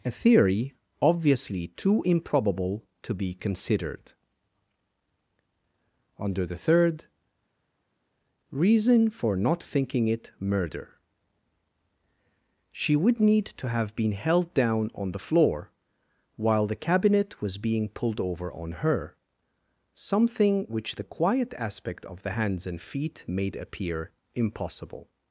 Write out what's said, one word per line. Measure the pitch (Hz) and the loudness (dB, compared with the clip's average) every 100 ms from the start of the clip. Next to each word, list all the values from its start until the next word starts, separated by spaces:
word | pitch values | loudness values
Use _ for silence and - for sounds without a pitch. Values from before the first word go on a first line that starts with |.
(A | - | -8
theory | - 233 226 98 98 131 _ _ _ | 0 6 6 6 2 -4 _ _ _
obviously | 147 170 156 135 - 92 85 | 2 4 2 2 0 -6 -6
too | - 190 214 | -2 0 2
improbable | - 170 - 143 104 92 92 104 _ _ | 2 0 2 0 0 0 -2 -4 _ _
to | - | -8
be | 95 92 | -4 -4
considered.) | 90 101 92 - 101 82 65 - _ _ _ _ _ _ _ _ _ _ _ _ _ _ _ _ _ _ _ _ - | -4 -4 -4 0 -2 -2 -8 -16 _ _ _ _ _ _ _ _ _ _ _ _ _ _ _ _ _ _ _ _ -8
Under | 101 95 | -6 -4
the | 87 87 | -4 -4
third: | - 170 170 156 - _ _ _ _ _ _ _ _ _ _ _ _ _ _ | 2 4 2 -2 -16 _ _ _ _ _ _ _ _ _ _ _ _ _ _
Reason | 131 185 226 220 240 226 | -2 2 4 4 4 4
for | - 113 95 | 0 0 2
not | 110 175 | 0 0
thinking | - 139 131 127 113 | -2 -2 0 0 0
it | 113 - _ | -2 -6 _
murder. | 98 98 85 73 - _ _ _ _ _ _ _ _ _ _ _ _ _ _ _ _ _ _ | -2 0 0 -6 -12 _ _ _ _ _ _ _ _ _ _ _ _ _ _ _ _ _ _
She | - - 147 | -8 0 2
would | 196 233 | 2 4
need | 214 214 202 | 4 4 0
to | - 120 | -8 -4
have | 117 110 - | -2 -2 0
been | 110 | 0
held | 101 156 175 170 | 0 2 0 2
down | 135 120 113 110 | 0 2 2 -2
on | - 98 | -4 -6
the | 90 - | -6 0
floor | 165 135 76 - _ _ _ _ _ _ - | 4 4 2 -8 _ _ _ _ _ _ -2
while | 110 107 104 | 2 2 0
the | 107 | -2
cabinet | - 185 202 202 202 - | 0 2 4 2 0 -6
was | 101 95 | -8 -4
being | 113 110 107 | -2 0 -2
pulled | - 120 110 | -2 -4 -2
over | 92 85 87 | -4 -4 -8
on | 69 82 82 | -8 -10 -4
her; | 156 117 78 _ _ _ _ _ _ _ _ - | -2 -2 -4 _ _ _ _ _ _ _ _ -12
something | - 202 226 - 208 196 - | -2 2 0 2 2 2 -2
which | 113 - | -6 -6
the | - | -10
quiet | 104 - 170 262 247 | -12 -2 0 0 -4
aspect | - 113 - - 87 - | -6 -8 -6 -10 -10 -12
of | 92 | -10
the | 98 | -6
hands | 110 107 92 90 | -2 -2 -2 -6
and | 85 | -10
feet | - 139 156 - | -8 -6 -6 -8
made | - 95 98 | -6 -4 -4
appear | - - - 90 80 80 _ _ | -6 -12 -8 -6 -6 -8 _ _
impossible. | - 110 - 92 - 82 - - _ _ | -4 -4 -4 -8 -8 -12 -16 -18 _ _